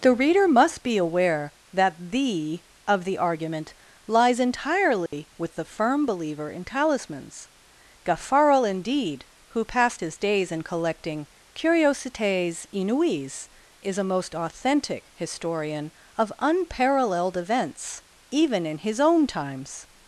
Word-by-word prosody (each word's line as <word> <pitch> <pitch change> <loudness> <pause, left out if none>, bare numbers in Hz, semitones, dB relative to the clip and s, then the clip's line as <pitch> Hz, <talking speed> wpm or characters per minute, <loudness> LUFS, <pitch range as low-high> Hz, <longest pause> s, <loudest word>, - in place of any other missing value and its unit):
The 255 -1 +7
reader 335 +10 +5
must 295 +1 +6
be 240 -4 0
aware 170 -4 +1 0.2
that 185 -2 +1
the 175 - -2 0.2
of 200 -3 +2
the 190 - -3
argument 160 -2 -3 0.3
lies 240 +3 +5
entirely 250 - +1
with 165 -1 -7
the 165 - -6
firm 265 - 0
believer 150 -7 -4
in 175 +4 -11
talismans. 280 +2 -3 0.5
Gaffarel, 275 -2 +4
indeed, 195 - -2 0.2
who 230 - -2
passed 240 0 +1
his 165 -4 -7
days 200 -4 0
in 160 -1 -4
collecting 165 -3 -5 0.3
"Curiosités 245 - +1
inouïes," 200 - -1 0.3
is 195 0 -4
a 200 - 0
most 185 -3 -2
authentic 260 - -2
historian 155 -2 -5 0.3
of 225 -2 0
unparalleled 255 - +1
events, 220 +8 -3 0.3
even 250 - +2
in 155 0 -5
his 215 - -3
own 315 -1 +6
times! 140 - -8
195 Hz, 125 wpm, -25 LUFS, 165-260 Hz, 0.5 s, The